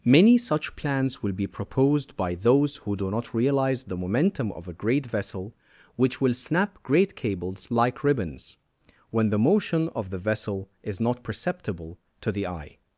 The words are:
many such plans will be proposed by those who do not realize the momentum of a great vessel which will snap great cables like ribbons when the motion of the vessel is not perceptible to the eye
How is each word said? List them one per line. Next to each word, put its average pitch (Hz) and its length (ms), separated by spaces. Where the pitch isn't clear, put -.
many 190 340
such - 380
plans 135 460
will 101 100
be 98 140
proposed 139 720
by 90 160
those 127 500
who 101 100
do 95 160
not 110 240
realize 135 500
the 95 120
momentum 107 560
of 87 160
a 90 40
great 123 340
vessel 101 480
which 131 240
will 127 140
snap - 500
great 175 320
cables 95 540
like 120 340
ribbons 107 520
when 110 200
the 104 80
motion 160 580
of 101 140
the 92 80
vessel 98 500
is 101 160
not 120 240
perceptible 90 760
to 117 100
the 98 160
eye 82 320